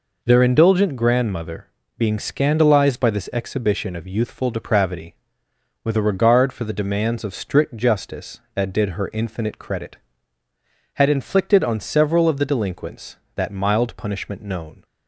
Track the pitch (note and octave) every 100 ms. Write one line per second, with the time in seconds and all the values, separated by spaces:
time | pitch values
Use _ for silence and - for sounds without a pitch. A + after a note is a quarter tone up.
0 | _ _ - B2 B2+ B2 F3 F3+ F#3+ B2+
1 | A#2 B2 A#2 F2+ E2 E2 - _ _ _
2 | A2 G#2+ - - C#3+ D#3 D3+ C#3+ C#3+ B2
3 | A#2 G2+ - A#2+ - B2+ G#2+ G2+ G2 E2+
4 | E2+ G2 A#2+ - B2+ A#2 - G#2+ F#2 F2
5 | E2+ _ _ _ _ _ _ _ A2+ G#2+
6 | G#2 F#2+ A2+ A#2+ C3 - G#2+ G2 G2 G2+
7 | A2+ A#2 G2+ - - C#3 D#3 A2+ A#2+ G#2
8 | - D2 - - _ - G2 F#2+ G2+ F2
9 | G2 A2 A2+ - A2 - - F#2+ E2 -
10 | _ _ _ _ _ _ _ _ _ -
11 | C#3+ C#3+ - F#3+ - G3 A#2+ A2 - D3+
12 | D3+ E3+ E3 D3 C#3 C3+ G2+ F#2 E2 -
13 | - - _ - F#2 G2 G2+ G#2+ A#2+ -
14 | G#2 G2+ - G2+ G2+ F#2 D#2+ - _ _